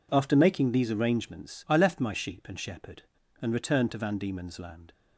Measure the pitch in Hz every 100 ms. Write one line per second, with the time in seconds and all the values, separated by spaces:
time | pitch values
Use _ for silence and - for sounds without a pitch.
0 | _ 139 135 143 180 185 131 123 117 107
1 | 117 117 - 85 - - - 156 185 -
2 | 117 95 - 95 - 95 - 85 - 87
3 | _ _ _ _ 120 117 - 143 120 110
4 | 107 104 98 95 87 - 87 85 85 _
5 | _